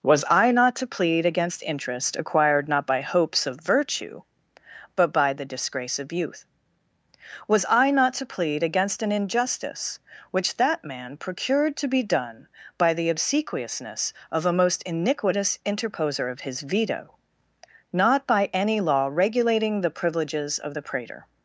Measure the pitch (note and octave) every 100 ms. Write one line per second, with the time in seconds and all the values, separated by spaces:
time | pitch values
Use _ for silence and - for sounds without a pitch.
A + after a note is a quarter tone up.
0 | C3 C#3+ - E3+ A#3 B3 B3+ B3 B3+ -
1 | F3 E3 E3+ E3 F3 - - C#3+ - B2
2 | - D3 D3+ D#3 D3+ D3 D3 D3 C#3+ C3
3 | C#3 F3+ D#3+ - C#3+ B2+ - B3 C#4 -
4 | E2+ - _ _ _ - - - - -
5 | E3+ D#3+ C#3 C#3 C3+ B2+ - C3+ B2 -
6 | C3+ E3+ E3 - _ _ _ _ _ _
7 | _ _ - - - G#3 F#3 A#3 C4+ C#4
8 | C4 C4 B3+ - D#3+ D3 E3 F#3 G3 -
9 | G#3+ G#3 G3+ A#3 A#3+ - - - - -
10 | _ - - F#3 F3+ - C4 D#4+ D3+ B2+
11 | B2 D3 - F3+ - C#4 D4+ C#4+ C4+ C4
12 | G#3+ D#3 A#2+ A2+ - - - _ E3+ E3
13 | E3 D#3+ - D4 D4+ D#3 A#2 - A#2+ A2
14 | - - - D#3+ F3 F3 F3+ - F#3 E3
15 | F#3 D4 G3+ G3+ G3 - - G3+ A3 -
16 | D#3 C#3 B2+ B2+ C#3 B2+ C#3 G3 G#3 A2
17 | - _ _ _ _ _ - - _ F3+
18 | G#3 C#4 - G#3 G3+ F#3 G3+ A3 E3+ C#3
19 | C3+ D3 G#3 A#3 A#3 A3 G#3+ G#3 F3 -
20 | F3 E3 D3+ D3+ D3 - D3+ D3 - B2+
21 | A2+ B1 - _